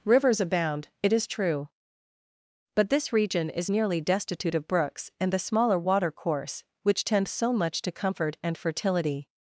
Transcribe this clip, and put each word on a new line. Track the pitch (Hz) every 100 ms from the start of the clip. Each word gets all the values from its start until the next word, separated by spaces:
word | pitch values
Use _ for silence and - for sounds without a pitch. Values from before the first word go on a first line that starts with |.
Rivers | 202 247 262 220
abound, | 175 175 165 147 - _
it | 196
is | 226 -
true; | - 185 147 147 _ _ _ _ _ _ _ _ _ _
but | - 208
this | 285 -
region | 220 214 180 160
is | - 180
nearly | 208 214 170
destitute | 156 190 - - 170
of | 160 147
brooks | 180 143 - - _
and | 190
the | 180
smaller | - 214 240 185
water | 170 196 175
course, | - 175 143 139 - _ _
which | 202 202
tend | - 208 196
so | - 233
much | 240 165 -
to | -
comfort | - 190 - 156 151
and | 170 165
fertility. | 170 156 202 180 151 139 143 _